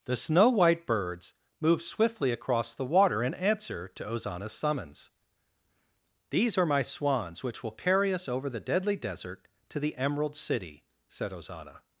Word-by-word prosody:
The 125 -1 -1
snow 165 - +6
white 170 -7 +4
birds 90 -6 -3 0.3
moved 165 +1 +3
swiftly 215 - +1
across 115 -1 -1
the 135 - -5
water 180 - +4
in 125 +2 0
answer 200 - -1
to - - -9
Ozana's 105 -2 -5
summons. 130 - -4 1.2
"These 225 -2 +2
are 180 - +5
my 145 -3 +2
swans 120 - -2
which 125 0 -6
will 110 - -4
carry 190 - +2
us 185 0 -3
over 130 +2 -2
the 120 -3 -6
Deadly 190 - 0
Desert 100 - -8 0.2
to - - -4
the 150 +1 -2
Emerald 145 +3 -1
City," 85 - -3 0.2
said - - -6
Ozana. - - -12
140 Hz, 160 wpm, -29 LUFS, 115-180 Hz, 1.2 s, snow